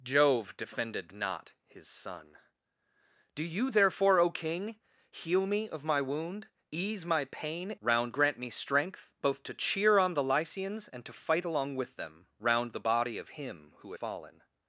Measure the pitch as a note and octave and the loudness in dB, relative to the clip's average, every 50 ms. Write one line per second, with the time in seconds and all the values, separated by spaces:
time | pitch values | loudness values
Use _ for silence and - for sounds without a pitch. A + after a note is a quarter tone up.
0 | B2+ B2 C3 C#3+ D3 D3 C3 A#2 G#2+ - - - A2 - - B2+ A#2 A2+ G#2 G2+ | -6 2 4 6 6 6 6 4 0 -6 -10 -10 -10 -8 -4 -6 -4 -4 -4 -8
1 | E2+ D#2+ F#2+ G#2 G#2 F#2+ F2+ D#2+ - - _ _ _ _ - F#2+ D#2+ - - - | -8 -8 -8 -6 -4 -4 -4 -6 -10 -18 _ _ _ _ -20 -18 -16 -16 -16 -14
2 | - G2+ F2+ E2 D2+ D2+ D2+ - _ _ _ _ _ _ _ _ _ _ _ _ | -12 -12 -12 -12 -14 -20 -20 -20 _ _ _ _ _ _ _ _ _ _ _ _
3 | _ _ _ _ _ _ _ C#3+ D#3+ E3+ D#3 F#3+ B3 C4 F#3+ G#3 G3+ F#3+ - - | _ _ _ _ _ _ _ -6 -6 -4 -2 -2 -2 4 6 6 6 6 4 4
4 | G3 G3 F#3+ F3+ F3 F3 - - E3+ D#3+ E3 F3 G3 A3 A3 _ _ _ _ _ | 6 6 8 8 6 4 2 -2 -4 -2 -2 -2 -4 -6 -8 _ _ _ _ _
5 | _ _ - - - E3 E3+ F#3+ F#3+ G3 G3+ G#3 A3 - - D3 C#3 D#3 D3+ C#3+ | _ _ -18 -12 -2 0 2 2 2 2 0 -2 -2 -4 -8 -6 -2 0 0 0
6 | C3+ C3 C#3+ D3+ D#3+ E3+ F#3+ G#3 G3+ _ _ _ _ _ - E3 F#3 G#3 A3 G3 | 0 0 -2 -2 -4 -4 -6 -10 -12 _ _ _ _ _ -6 -4 -4 -4 -4 -6
7 | D#3+ E3+ E3 D#3 C#3 - - - - D3+ D#3+ F3 F3+ G3 - - G#2+ A#2 A#2 A#2 | -2 -2 0 -2 -2 -4 -8 -8 -8 -6 -6 -6 -8 -8 -10 -4 0 2 2 2
8 | A#2+ A#2+ A2 C3+ D3 C#3+ - A#2 B2+ B2 - - - - C#3 C#3+ D3+ F#3 F#3 - | 2 0 2 2 2 2 2 -4 -10 -10 -10 -10 -6 0 0 0 0 0 -8 -14
9 | - _ _ _ - C#3 C3+ - _ - B2 - - - - G3 G3+ G#3+ G#3+ G3+ | -20 _ _ _ 0 0 0 0 _ -12 -6 -4 -2 -2 0 2 4 6 6 6
10 | F#3 F3+ F3 D3 C3+ C3+ C3+ D3 D#3+ - - G3 F#3+ G3 G#3 A3 G3 - - B2 | 4 4 2 0 2 2 2 0 0 -2 -6 -6 -6 -6 -6 -8 -10 -12 -14 -14
11 | A#2+ - B2 - - - D#3+ F3 F3 F3 E3 D3 C#3 C#3+ C#3 C3 B2+ - _ - | -12 -14 -16 -10 0 0 0 2 2 -2 -2 -2 -2 -2 -2 -4 -4 -6 _ -12
12 | E2+ D#2 D#2 E2 F2+ _ _ _ G#2+ A#2 A#2 A#2+ A#2+ A#2 A2 G#2+ F#2+ A2+ A2+ A#2+ | -12 -12 -12 -20 -20 _ _ _ 0 2 2 2 0 -2 -6 -2 0 2 2 2
13 | A#2+ A#2+ A2+ F#2+ E2+ - - - C#3+ B2+ G2 D#2+ D2+ D2 D2 - - G2+ F2+ E2+ | 2 0 -4 -8 -8 -10 -12 -10 -10 -10 -10 -12 -16 -20 -20 -18 -12 -12 -10 -8
14 | A#2 A2+ G2+ F2 D#2+ D#2 D#2 D#2+ _ _ _ _ _ | -6 -6 -8 -8 -10 -14 -20 _ _ _ _ _ _